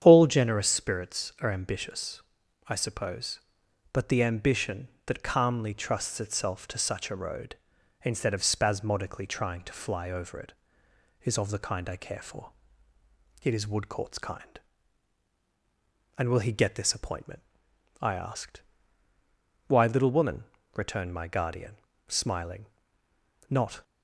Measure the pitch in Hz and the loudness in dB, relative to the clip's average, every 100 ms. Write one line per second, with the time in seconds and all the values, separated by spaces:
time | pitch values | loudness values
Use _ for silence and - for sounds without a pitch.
0 | 175 165 160 143 117 107 98 - - 92 | 12 12 12 6 2 2 0 -2 -2 -4
1 | 92 - - - 120 92 92 98 - - | -6 -10 -10 -4 -4 -2 -4 -6 -6 -10
2 | - - _ _ _ _ - 107 - - | -10 -12 _ _ _ _ -8 -4 -4 -6
3 | 95 117 - - _ _ _ _ _ 135 | -8 -6 -10 -12 _ _ _ _ _ -4
4 | - 127 120 113 135 120 - 101 123 _ | 0 2 2 2 0 0 -2 -8 -12 _
5 | - 131 - 135 123 120 107 104 - 110 | -8 -6 -2 2 2 0 -4 -6 -4 -4
6 | - - 107 - 98 92 - 120 - 98 | -4 -8 -6 -4 -4 -6 -8 -4 -4 -4
7 | - 95 82 76 - - _ _ _ _ | -6 -6 -6 -8 -10 -18 _ _ _ _
8 | 123 113 113 98 - - 107 101 107 101 | -6 -2 -2 0 -2 2 0 0 -2 -2
9 | 95 - 98 - 98 87 - - - 92 | -2 -10 -10 -6 -6 -6 -12 -12 -6 -6
10 | 90 90 87 - - - _ _ _ _ | -4 -6 -8 -12 -16 -20 _ _ _ _
11 | _ _ - 113 101 104 - 92 90 90 | _ _ -4 -2 -2 -4 -4 -6 -6 -10
12 | - - - 101 - _ _ _ _ _ | -10 -10 -10 -16 -16 _ _ _ _ _
13 | _ _ _ - 143 110 104 104 101 - | _ _ _ -4 -2 -2 -2 -4 -4 -8
14 | - - - - - - _ _ _ _ | -8 -10 -10 -10 -14 -20 _ _ _ _
15 | _ _ _ _ _ _ _ _ _ _ | _ _ _ _ _ _ _ _ _ _
16 | _ - 123 123 107 104 101 - - - | _ -4 2 2 0 2 0 2 -4 -4
17 | - - - - _ _ _ _ _ _ | -6 -8 -10 -18 _ _ _ _ _ _
18 | 113 92 85 - - - _ _ _ _ | -4 -4 -8 -10 -14 -18 _ _ _ _
19 | _ _ _ _ _ _ _ 131 117 120 | _ _ _ _ _ _ _ 4 6 4
20 | 131 143 143 - - _ _ - 101 107 | 4 2 0 -2 -14 _ _ -8 -6 -6
21 | 90 85 82 92 82 80 - 104 _ _ | -6 -8 -4 -4 -4 -6 -14 -18 _ _
22 | _ - - 90 85 92 104 _ _ _ | _ -4 -2 -4 -6 -12 -16 _ _ _
23 | _ _ _ _ - 135 117 - _ _ | _ _ _ _ -2 0 0 -4 _ _